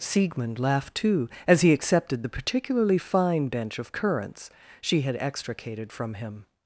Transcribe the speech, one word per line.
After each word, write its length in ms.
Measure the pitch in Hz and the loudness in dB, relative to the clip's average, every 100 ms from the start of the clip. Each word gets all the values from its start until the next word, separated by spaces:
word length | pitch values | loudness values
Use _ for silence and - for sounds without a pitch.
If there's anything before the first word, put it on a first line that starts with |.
Siegmund 580 | - 196 190 127 117 117 | 0 0 0 -2 -6 -2
laughed 340 | 131 139 - | 0 0 -2
too, 320 | - 214 190 117 - - | -2 0 2 -2 -4 6
as 140 | 170 | 8
he 120 | 170 | 8
accepted 500 | 143 - 170 - 127 | 6 4 2 2 -4
the 80 | 117 | -4
particularly 680 | - - 254 - 247 214 185 | -6 -4 -4 -2 0 2 2
fine 500 | - 190 180 170 135 | 2 2 2 2 0
bench 300 | 120 110 - | -2 -6 -8
of 140 | 120 | -10
currants 580 | - 208 139 101 - - - - - | -4 -2 -2 -4 -12 -20 -20 -20 -10
she 220 | - 165 | 0 0
had 140 | 135 120 | 0 -2
extricated 760 | 139 - - 113 120 110 110 | -4 -6 -10 -10 -10 -10 -10
from 240 | - 117 | -8 -8
him. 320 | 101 110 107 107 _ | -6 -10 -12 -18 _